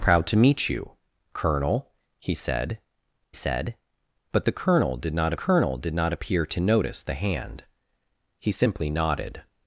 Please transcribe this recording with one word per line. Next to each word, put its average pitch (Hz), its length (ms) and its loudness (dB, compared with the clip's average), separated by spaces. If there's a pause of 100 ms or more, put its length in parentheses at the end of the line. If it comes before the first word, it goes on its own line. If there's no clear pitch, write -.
Proud 87 260 4
to - 80 0
meet 123 320 4
you. - 240 -6 (400)
Colonel," 76 580 -2 (300)
he - 160 -4
said 65 440 -2 (540)
said, 67 420 -2 (560)
but 131 140 0
the - 60 2
Colonel 113 440 0
did 76 180 -4
not 80 200 0
Colonel 95 440 0
did 76 180 -6
not 82 200 0
appear 85 340 -2
to - 140 -4
notice 92 420 0
the - 120 -4
hand. 69 500 -6 (760)
He 107 140 -2
simply 95 380 0
nodded. 76 520 -2 (240)